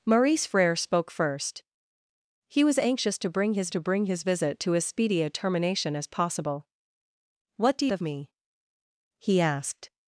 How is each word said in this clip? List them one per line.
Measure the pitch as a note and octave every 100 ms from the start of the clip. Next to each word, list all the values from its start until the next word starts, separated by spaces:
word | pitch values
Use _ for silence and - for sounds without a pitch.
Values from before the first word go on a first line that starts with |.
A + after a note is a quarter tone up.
Maurice | - A3+ C4+ D#4 -
Frere | G3 F3
spoke | E3 - F3 E3
first; | - D#3 C#3 - - _ _ _ _ _ _ _ _ _
he | C#4+
was | D4 C4+
anxious | A#3+ C4 A3 -
to | F3+
bring | F#3+ G#3
his | G3+ F3+
to | F3
bring | D#3+ G3
his | G3+ F3
visit | F#3 F3+ D3+ -
to | F#3+
as | E3+
speedy | - - A3+ F3
a | D3+
termination | - F#3+ F3+ F3 F#3+ D#3+
as | D3
possible. | D3 - F3 - D3+ C#3+ - _ _ _ _ _ _ _ _ -
"What | A#3 C#4
do | C#4
of | F#3+
me?" | D#3+ C#3+ C#3+ _ _ _ _ _ _ _ _ _
he | - F#3
asked. | E3 C#3+ C#3 - - _